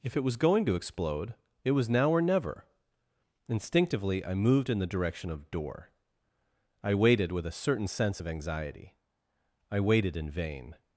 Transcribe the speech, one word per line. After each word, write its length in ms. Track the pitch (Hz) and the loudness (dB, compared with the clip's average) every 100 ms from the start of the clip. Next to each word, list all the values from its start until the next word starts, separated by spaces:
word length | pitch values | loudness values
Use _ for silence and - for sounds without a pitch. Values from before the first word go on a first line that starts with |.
If 140 | 131 147 | -2 -2
it 60 | |
was 120 | 131 | -2
going 300 | 120 160 208 | 2 4 4
to 100 | 170 | 2
explode, 600 | 90 - - 80 76 117 - _ _ | 0 -4 -4 -2 -2 -6 -12 _ _
it 80 | 127 | 0
was 180 | 139 117 | 0 2
now 200 | 120 143 | 2 4
or 120 | 165 | 2
never. 440 | 170 185 82 - _ _ _ _ _ _ _ _ - | 2 0 -2 -10 _ _ _ _ _ _ _ _ -4
Instinctively 800 | 113 - 170 175 113 98 95 - | -4 0 0 2 0 0 -2 -2
I 80 | |
moved 360 | 95 110 139 131 | 2 4 4 2
in 100 | 107 | -2
the 60 | 92 | 0
direction 440 | 95 87 - 87 | 0 -2 -4 -8
of 200 | 78 73 | -8 -6
door. 400 | 85 73 - - _ _ _ _ _ _ _ _ _ | -6 -6 -10 -16 _ _ _ _ _ _ _ _ _
I 120 | 101 | -2
waited 380 | 101 113 117 90 | 4 6 6 2
with 140 | 87 82 | -2 -4
a 60 | |
certain 360 | - - 123 98 | -4 -2 -2 -2
sense 340 | - 107 95 | 0 -2 -2
of 80 | 82 | -6
anxiety. 680 | 80 78 78 76 - - _ _ _ _ _ _ _ _ | -6 -6 -6 -6 -10 -20 _ _ _ _ _ _ _ _
I 100 | 101 | 0
waited 360 | 101 113 95 80 | 4 4 2 -4
in 140 | 76 | -6
vain. 460 | 78 80 69 62 - _ | -6 -6 -8 -12 -18 _